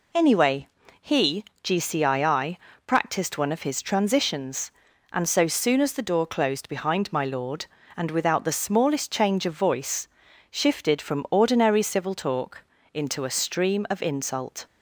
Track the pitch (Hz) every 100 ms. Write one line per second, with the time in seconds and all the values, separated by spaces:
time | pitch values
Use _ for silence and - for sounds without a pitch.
0 | _ 339 320 202 143 135 139 _ - _
1 | - 294 160 180 - _ - 180 - 160
2 | 143 135 151 139 143 175 - - - 262
3 | - - 175 - 143 160 147 135 - 196
4 | 202 269 - 151 131 135 - _ _ _
5 | _ - 165 190 165 - 240 262 285 -
6 | 214 170 165 - 135 135 - 139 151 175
7 | 202 151 135 131 123 156 - _ - -
8 | 165 160 165 156 - - - 208 269 294
9 | - - 208 190 180 156 190 127 - -
10 | - _ _ - _ - 285 - - 147
11 | - 151 - 190 226 240 226 214 208 196
12 | 185 190 147 127 - - _ _ _ 156
13 | 143 - 131 - - - 185 202 202 196
14 | 165 139 135 131 127 - - _